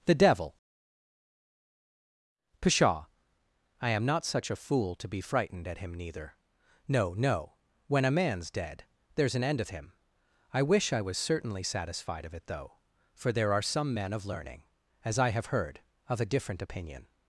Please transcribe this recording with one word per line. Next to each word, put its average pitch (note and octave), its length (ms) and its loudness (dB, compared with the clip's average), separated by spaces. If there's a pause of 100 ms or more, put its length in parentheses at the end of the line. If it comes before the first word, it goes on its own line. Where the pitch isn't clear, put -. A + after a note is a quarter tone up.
The F3 100 6
devil! C3 400 6 (2000)
Pshaw! F#2 460 4 (760)
I A#2+ 120 0
am A2 120 2
not D3+ 220 0
such - 240 -2
a G#2+ 60 -2
fool G2+ 400 0
to - 120 -12
be G2 140 -6
frightened F#2 460 -2
at E2+ 100 -8
him F2+ 160 -10
neither. E2+ 440 -10 (500)
No, G#2+ 260 2
no; G2+ 400 0 (340)
when C#3 180 2
a C3 60 4
man's C3+ 380 0
dead - 360 -8 (280)
there's C#3 220 2
an B2 80 0
end C3+ 180 0
of G2+ 80 -4
him. F2 240 -12 (600)
I C3+ 100 4
wish F#3+ 300 4
I A#2 80 2
was F#2+ 180 -4
certainly A2+ 420 -2
satisfied E2+ 640 -6
of E2 80 -12
it E2+ 140 -14
though: D2+ 300 -10 (360)
for - 180 -2
there G#2 220 2
are G#2 80 4
some D3 320 -2
men G2+ 180 -2
of G#2 140 -6
learning, D#2+ 380 -8 (420)
as A2 140 0
I B2+ 100 4
have A2 180 -2
heard, F2 340 -2 (280)
of A#2+ 100 -2
a A#2 60 2
different G2+ 380 -2
opinion. E2 460 -10 (200)